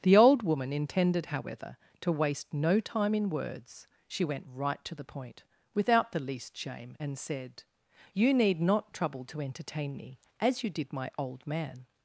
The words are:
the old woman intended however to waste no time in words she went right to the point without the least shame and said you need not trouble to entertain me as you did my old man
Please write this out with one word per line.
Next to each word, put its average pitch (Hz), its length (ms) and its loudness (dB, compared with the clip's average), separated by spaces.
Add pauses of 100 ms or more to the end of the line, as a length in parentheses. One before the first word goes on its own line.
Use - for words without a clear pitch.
the 185 140 8
old 247 240 8
woman 143 320 -2
intended 170 540 0
however - 500 -8 (240)
to 180 100 0
waste 147 420 -2
no 160 260 2
time 214 340 -2
in 214 160 -2
words - 560 -8 (220)
she - 180 -4
went 143 220 -6
right 139 400 -6
to - 80 -10
the 139 100 -12
point 131 400 -14 (300)
without 226 380 2
the 165 80 -2
least 131 360 -8
shame 123 420 -10
and 143 200 -6
said 131 460 -10 (500)
you 247 200 4
need 202 260 4
not 190 340 2
trouble 135 320 -4
to 147 160 -8
entertain 143 540 -6
me 127 240 -14 (200)
as 247 240 0
you 208 60 -2
did 151 220 -6
my 131 260 -6
old 131 300 -6
man 135 380 -6 (180)